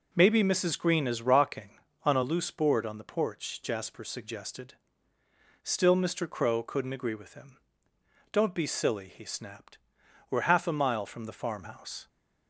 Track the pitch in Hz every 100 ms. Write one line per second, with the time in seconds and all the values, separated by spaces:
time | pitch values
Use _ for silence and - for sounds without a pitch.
0 | _ - 190 220 190 185 175 - 170 165
1 | 131 117 117 131 143 - 104 - _ _
2 | 151 135 127 170 - - 151 123 110 107
3 | - - 139 101 - - - 113 110 -
4 | 117 127 107 110 101 - 127 _ _ _
5 | _ _ _ _ _ _ - - 180 180
6 | 180 - 165 - 127 117 117 143 131 131
7 | 123 107 95 135 135 - _ _ _ _
8 | _ _ _ 208 214 180 147 - 143 107
9 | 95 - 107 - 104 101 - - _ _
10 | _ - _ 123 - 175 - 151 135 117
11 | 101 120 110 - 123 104 101 - - -
12 | - _ _ _